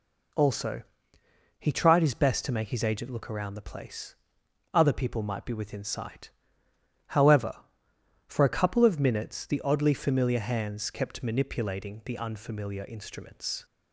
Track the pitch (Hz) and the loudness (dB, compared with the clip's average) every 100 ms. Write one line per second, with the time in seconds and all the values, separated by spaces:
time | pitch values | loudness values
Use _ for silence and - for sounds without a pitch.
0 | _ _ _ - 143 - 113 113 - _ | _ _ _ 0 2 2 -6 -8 -12 _
1 | _ _ _ _ _ _ 151 - 165 170 | _ _ _ _ _ _ -4 2 4 6
2 | 156 - 139 - - 117 107 113 110 110 | 4 2 2 2 -4 -4 -2 -2 0 -2
3 | 120 117 - 107 101 101 - - - - | -4 -8 -6 -6 -6 -8 -10 -12 -12 -14
4 | - _ _ _ _ _ _ 175 147 127 | -16 _ _ _ _ _ _ 4 4 4
5 | 127 117 104 98 - 110 104 104 104 - | -2 -2 -4 -4 -4 -6 -6 -8 -8 -8
6 | 113 - - _ _ _ _ _ _ _ | -8 -14 -20 _ _ _ _ _ _ _
7 | _ 151 143 147 113 - _ _ _ _ | _ 6 8 6 4 -10 _ _ _ _
8 | _ _ _ - 139 - 180 240 233 156 | _ _ _ 2 2 4 2 4 4 4
9 | 135 107 - - - 147 139 143 147 135 | 2 2 -4 -12 -4 -4 0 2 2 2
10 | - 131 123 120 107 117 107 104 - - | 0 2 2 0 0 -2 -2 -6 -8 -4
11 | 135 - 120 117 131 - 107 95 101 107 | -6 -4 -2 -2 -2 -2 -2 -4 -8 -10
12 | - 117 113 107 - 110 101 98 - 110 | -8 -6 -6 -6 -8 -6 -4 -6 -8 -10
13 | - - - - - - - _ _ | -10 -12 -14 -12 -10 -10 -12 _ _